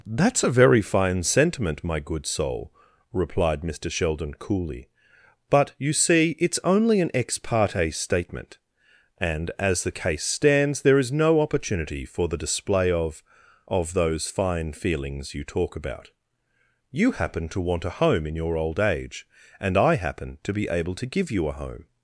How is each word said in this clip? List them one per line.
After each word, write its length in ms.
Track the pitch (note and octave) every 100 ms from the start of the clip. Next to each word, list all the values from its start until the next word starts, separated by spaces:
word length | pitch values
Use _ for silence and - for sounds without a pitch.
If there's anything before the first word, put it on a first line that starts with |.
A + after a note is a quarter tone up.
"That's 380 | - A2+ G#3 -
a 60 | A#3
very 320 | B2 A#2 B2+
fine 420 | F#2 G2 F#2 F#2
sentiment, 600 | E2+ - E3 - F2 D2
my 160 | F2 D#2+
good 260 | D2 D#2
soul," 480 | - - C#2+ A#1 A1 _ _ _ _
replied 500 | F#2 E2 - E2 D2+
Mister 240 | E2 D2 E2+
Sheldon 460 | - F2 D2+ D2+
coolly; 540 | - - G2+ E2+ B1 - _ _ _ _ _ _
"but, 240 | C#3+ C#3+ _
you 160 | C#3
see, 420 | D3+ - E3 E3 -
it's 200 | E3+ -
only 360 | E3+ G3 A3+ G#3
an 100 | E3+
ex 240 | B2+ - -
parte 540 | - A2+ G2+ G2+ E2
statement; 680 | - - F2+ F2 B1 - - _ _ _ _ _ _
and 320 | F2 D#2 E2+ -
as 240 | G2 F2+
the 80 | F#2
case 320 | - F#2 D#2+
stands 580 | - - D3 C#3+ C#3+ C#3
there 160 | C#3+ C#3
is 140 | A#2+
no 280 | D3 D#3 D#3+
opportunity 640 | D3+ D3 - F#2 D2 C#2+
for 240 | B1+ - E2+
the 140 | D#2
display 500 | D#2+ - - F#2+ F2+
of 300 | E2+ E2 - _ _ _ _ -
of 260 | F#2+ E2
those 320 | F2+ E2 D#2+
fine 480 | - - F#2+ E2+ D#2+
feelings 600 | D#2 G2 D2+ C#2 C#2 C2+
you 80 | D2
talk 320 | C#2+ F#2 F2
about. 340 | - C#2+ A1+ - _ _ _ _ _ _ _ _
You 220 | C3 B3
happen 360 | - E2 - E2
to 120 | G2
want 240 | F2 F2
a 60 | F2
home 340 | - E3 G2+
in 100 | D2+
your 220 | D#2+ E2 E2
old 220 | D#2+ D#2+
age, 480 | G#2 D2 C2 - - _ - _
and 160 | G2 F#2
I 200 | C3+ D3
happen 420 | E2+ - C2 C#2
to 100 | -
be 120 | G2+ -
able 260 | F2 E2+ F#2
to 100 | B2+
give 240 | F#3+ F3+
you 180 | G#2 D2+
a 100 | C#2+
home. 300 | C2+ A#1 - _